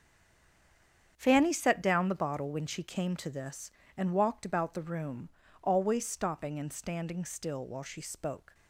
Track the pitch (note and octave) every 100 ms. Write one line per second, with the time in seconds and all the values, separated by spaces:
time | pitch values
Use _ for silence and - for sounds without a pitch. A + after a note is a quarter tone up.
0 | _ _ _ _ _ _ _ _ _ _
1 | _ _ C4 C4+ E4 D#4 B3+ G#3+ F#3+ F3
2 | F#3 F#3 D3+ D3 C#3+ D3+ D#3 - E3 -
3 | F3+ F3+ E3 C3+ C3+ - - _ - -
4 | F#3+ F3+ G#3+ - F#3+ F3 E3 F3+ D#3+ E3+
5 | D3+ A#2+ E3 _ _ - - F#3 G3 A#3
6 | - - F#3 D#3+ D3 D3 D3 - - E3+
7 | E3 F3 E3+ - E3 C#3 B2+ B2+ C#3 -
8 | - - D3+ - - _